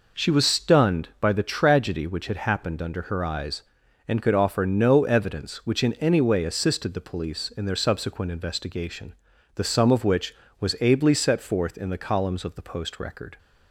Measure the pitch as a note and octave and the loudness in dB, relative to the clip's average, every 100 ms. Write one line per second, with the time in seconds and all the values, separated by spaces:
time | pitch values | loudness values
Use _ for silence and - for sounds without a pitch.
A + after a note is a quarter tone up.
0 | _ - - C#3+ C3+ - - D#3+ A2+ F2 | _ -4 2 2 2 -2 4 6 6 2
1 | D#2+ _ G#2+ G2+ - - D3+ D3 G#2+ D#2 | -6 _ 0 0 -4 2 4 4 2 -4
2 | D#2 F#2 - - - G2+ F2+ E2 E2+ F2 | -4 -6 -6 -6 -2 -4 -4 -6 -6 -8
3 | - F#2 E2+ D2+ D2 - _ _ _ _ | -6 -4 -4 -4 -6 -10 _ _ _ _
4 | - A#2 A#2+ G2+ G2 - F#2+ G2 A#2+ C#3+ | -4 -2 2 2 2 0 0 2 6 6
5 | - A#2 F#2+ D#2 - - - G#2+ B2 - | 6 2 0 -8 -12 -10 -4 0 0 0
6 | D3+ E3+ A#2+ G2+ E2 - D#3+ D#3 F#2+ F2 | 2 2 4 2 0 0 -2 -2 -6 -8
7 | - F2 D#2+ D#2 - - G2+ F#2 - G2+ | -10 -6 -6 -6 -10 -6 -4 -2 0 0
8 | G2+ - F2+ E2+ E2+ - F#2 F2+ E2+ - | -4 -6 -6 -6 -6 -8 -8 -8 -8 -10
9 | - - _ _ _ - G2 - A#2 B2+ | -16 -20 _ _ _ -6 -2 2 4 4
10 | G#2 F2+ - _ _ _ G2 - A#2+ C3+ | 4 2 0 _ _ _ -4 0 2 4
11 | D3+ D3 - A2+ - G2 E2+ - F#2+ F#2 | 4 2 0 0 -2 -2 -2 -4 -6 -6
12 | - G2+ F#2+ F2+ F2+ - - E2+ D#2+ - | -2 -2 0 -4 -8 -12 -12 -8 -8 -10
13 | - - - - _ _ _ | -12 -12 -18 -18 _ _ _